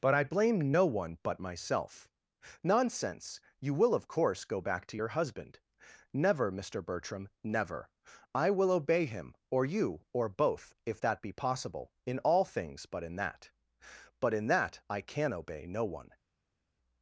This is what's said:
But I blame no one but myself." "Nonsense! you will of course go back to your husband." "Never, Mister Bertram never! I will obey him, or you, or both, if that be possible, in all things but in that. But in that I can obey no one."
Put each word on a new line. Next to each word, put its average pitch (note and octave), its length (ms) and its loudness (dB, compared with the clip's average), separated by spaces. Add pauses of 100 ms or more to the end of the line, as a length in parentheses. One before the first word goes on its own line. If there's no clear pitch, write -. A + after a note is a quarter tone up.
But C3+ 140 6
I C#3+ 80 4
blame E3+ 500 2
no F3 160 6
one F2+ 380 -2
but F2 160 -2
myself." F#2 680 -4 (540)
"Nonsense! G3 760 0 (180)
you C#3 160 -2
will G#3+ 200 4
of A#2 120 -2
course C3 380 0
go G2+ 160 -4
back F2+ 260 -2
to A2+ 100 -10
your A2 140 -2
husband." A2+ 500 -4 (540)
"Never, C#3+ 380 2
Mister G2 320 -6
Bertram G2 480 -6 (120)
never! G2+ 480 -4 (440)
I D3+ 160 4
will F#3+ 200 4
obey E3+ 360 2
him, F#2+ 280 -8 (140)
or C3 160 2
you, C#3 480 -2
or A#2 160 0
both, A2 460 0 (100)
if A2 160 -4
that A2 220 0
be G2+ 100 -8
possible, B2+ 600 -4 (100)
in B2 140 -4
all F3+ 260 4
things E2 400 -6
but F2 200 -8
in E2 120 -8
that. - 360 -6 (680)
But A#2 140 2
in G#2+ 140 0
that C#3+ 420 0
I G2+ 100 -2
can D3 320 -2
obey D#2+ 340 -8
no G#2+ 200 -4
one." D2+ 240 -10 (920)